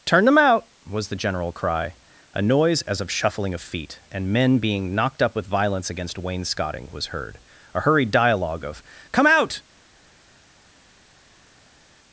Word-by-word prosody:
Turn 170 +5 +5
them 270 +4 +7
out!" 270 -8 +6 0.2
was 105 0 -5
the - - -6
general 95 -4 -3
cry. 80 -1 -3 0.4
A - - -3
noise 145 +8 +3
as 100 -2 -4
of - - -6
shuffling 100 -3 -1
of 85 - -8
feet, 85 -5 -10
and 95 +1 -4
men 130 +2 +4
being 100 -5 -2
knocked 130 +5 -1
up 110 - +1
with 110 - -4
violence 100 -1 -1
against 90 +1 -8
wainscoting, 90 -1 -5
was - - -5
heard: - - -10 0.3
a - - -1
hurried 140 -7 +3
dialogue 100 -9 +2
of" 75 +1 -10 0.3
Come 260 +5 +5
out 315 0 +5
100 Hz, 155 wpm, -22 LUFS, 90-130 Hz, 0.4 s, them